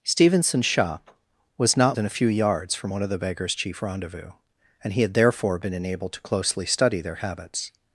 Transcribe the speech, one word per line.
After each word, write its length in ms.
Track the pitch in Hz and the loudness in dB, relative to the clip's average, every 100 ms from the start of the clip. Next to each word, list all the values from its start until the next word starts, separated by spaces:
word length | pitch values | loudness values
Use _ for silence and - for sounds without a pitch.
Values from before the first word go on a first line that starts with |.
Stevenson's 600 | - - 170 180 165 127 | -4 6 6 6 2 0
shop 460 | 120 - 87 78 - _ _ _ _ - | 0 2 0 -2 -14 _ _ _ _ -2
was 200 | 120 - | 2 4
not 200 | 127 | 4
than 140 | 120 104 | 4 -2
a 40 | |
few 180 | - 117 | 0 0
yards 460 | 107 107 85 90 | 2 2 0 -4
from 180 | - 101 | -6 -4
one 120 | 98 | -4
of 80 | 101 | -2
the 80 | 95 | -2
beggars' 380 | 95 90 90 - | -4 -4 -6 -4
chief 260 | 101 87 | -6 -6
rendezvous, 500 | 104 95 87 87 87 - _ _ _ _ | -6 -6 -8 -12 -14 -20 _ _ _ _
and 100 | 110 | -4
he 80 | 98 | 0
had 120 | 107 | 2
therefore 440 | 107 117 - 107 90 | 6 4 4 -2 -2
been 160 | 101 | -4
enabled 400 | 92 92 92 95 | -4 -4 -6 -8
to 80 | - | -10
closely 440 | - 101 - - - | -4 -2 -2 -4 -4
study 360 | - 127 98 | 2 2 2
their 140 | 87 80 | -6 -8
habits. 560 | 101 90 85 - - _ _ | -8 -8 -10 -12 -12 _ _